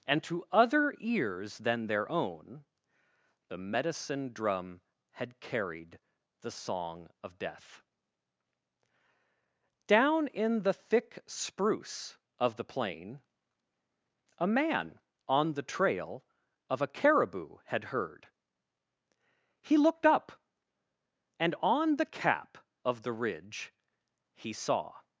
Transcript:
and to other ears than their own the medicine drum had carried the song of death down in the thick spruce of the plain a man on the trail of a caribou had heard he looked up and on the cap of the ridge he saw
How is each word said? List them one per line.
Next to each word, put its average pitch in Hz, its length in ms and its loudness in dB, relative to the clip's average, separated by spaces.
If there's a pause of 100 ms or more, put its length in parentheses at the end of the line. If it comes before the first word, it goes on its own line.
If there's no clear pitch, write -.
and 147 180 2
to 170 280 -6
other 254 480 4
ears 107 600 -2
than 117 280 0
their 104 240 0
own 107 540 -4 (840)
the 90 80 -8
medicine 135 720 -4
drum 95 520 -2 (300)
had - 300 -10
carried 85 580 -6 (400)
the - 120 -8
song 85 580 -8 (120)
of 92 160 -14
death - 440 -10 (2000)
down 285 400 4
in 226 340 0
the 185 120 2
thick - 520 0
spruce - 920 -4 (220)
of 123 160 2
the 110 80 -8
plain 101 580 -8 (1160)
a 175 100 0
man 208 520 0 (280)
on 151 260 2
the 139 80 -4
trail 110 640 -2 (460)
of 131 120 -2
a 139 60 0
caribou 107 760 2
had 110 200 -2
heard 90 440 -4 (1300)
he 302 160 4
looked 311 280 4
up - 340 4 (1000)
and 165 220 2
on 285 360 2
the 311 100 0
cap - 500 0 (260)
of 120 200 -2
the 123 80 -2
ridge 107 600 -6 (600)
he - 180 -8
saw 104 500 -2 (180)